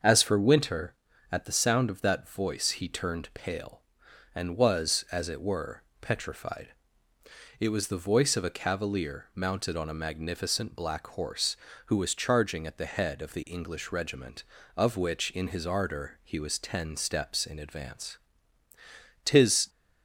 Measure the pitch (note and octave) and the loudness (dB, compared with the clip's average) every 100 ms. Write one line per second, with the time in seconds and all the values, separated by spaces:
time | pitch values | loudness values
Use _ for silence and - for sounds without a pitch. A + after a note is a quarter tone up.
0 | G#2 A2 - G#2 G#2+ D3+ - E2 - _ | 8 6 6 4 6 6 4 -4 -6 _
1 | _ _ _ F#2 - - A#2+ A#2 A#2+ F#2 | _ _ _ -6 -2 0 4 4 2 2
2 | G2+ F#2 - - F#2+ C#2+ - - F2+ - | 0 0 -4 -4 -4 0 -2 -2 -6 -4
3 | F#2 E2+ D#2+ - - E2 - - _ _ | -4 -4 -8 -10 -8 -6 -10 -16 _ _
4 | - - - - F2 F2 A#2+ F2+ D#2+ - | -20 -20 -12 -6 -4 4 4 4 0 -2
5 | - F2+ E2 C#2+ F#2 F#2 - - _ _ | -2 -4 -4 -4 -4 -4 -4 -10 _ _
6 | - A2+ - - - - - - _ _ | -4 -4 -4 -8 -8 -8 -12 -20 _ _
7 | _ _ - - - - A2 G#2+ G2 F#2+ | _ _ -20 -20 -20 -4 -2 0 -2 -4
8 | F#2 A2+ C#3 A#2 F2+ - F2+ G2 G#2 G2+ | 4 4 4 2 -2 -2 -2 0 0 -2
9 | D2+ C#2+ - - F#2 F#2+ - E2 D#2 D#2 | -2 -8 -14 -4 -2 -2 -4 -4 -4 -4
10 | D#2 D#2+ D#2+ F2 - - D2 - E2 D#2 | -6 -6 -6 -4 -2 -2 -4 -4 -4 -4
11 | - - F2+ - - - - - - G#2+ | -8 -6 -6 -2 -4 -4 -14 -20 0 0
12 | F2 - - B2 G#2 E2+ D#2 - F2 - | 2 -2 4 4 4 -2 -6 -6 -6 0
13 | F2 C#2+ D#2 F2+ - F2 E2 - - F2 | -2 -2 -8 -8 -8 -8 -6 -8 -4 -4
14 | E2 - B1+ - - - - - A#2 F#2+ | -4 -8 -12 -14 -18 -20 -12 0 2 2
15 | F2 E2 - F2+ F#2 F#2+ E2 F#2+ F2+ D2 | -2 0 -4 -2 -4 -4 -2 -2 -2 -4
16 | C#2 - - D#2+ D2 - - F#2+ D#2 D2+ | -8 -14 -8 -6 -4 -6 -4 -4 -4 -6
17 | - D#2+ C#2+ - - D#2 D2 D#2 C2 - | -2 -2 -2 -4 -4 -8 -10 -10 -10 -12
18 | - - _ _ _ _ _ - - - | -14 -14 _ _ _ _ _ -20 -20 -20
19 | - _ - C#3+ A#2 - - _ _ _ | -20 _ 6 8 8 6 0 _ _ _